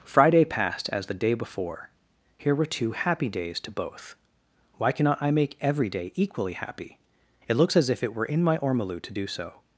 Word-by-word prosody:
Friday 160 +4 +7
passed - - -2
as 100 - -3
the - - -5
day 110 +5 +1
before. 100 -6 -6 0.5
Here 145 -1 +2
were 160 +2 +2
two 125 -8 -2
happy 170 -1 0
days 85 -4 -4
to - - -10
both. - - -8 0.6
Why - - +2
cannot 145 -1 +2
I 145 0 +2
make 145 -1 +1
every 140 -5 +1
day 90 0 -6
equally 190 - -2
happy? - - -10 0.5
It 115 - +1
looks 170 +4 +5
as 160 -7 +5
if 125 - -1
it 105 - -2
were 115 0 -1
in 155 +7 0
my 160 -1 +4
ormolu 110 -11 -1
to - - -11
do 100 -1 -5
so. - - -8
135 Hz, 205 wpm, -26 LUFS, 100-150 Hz, 0.6 s, Friday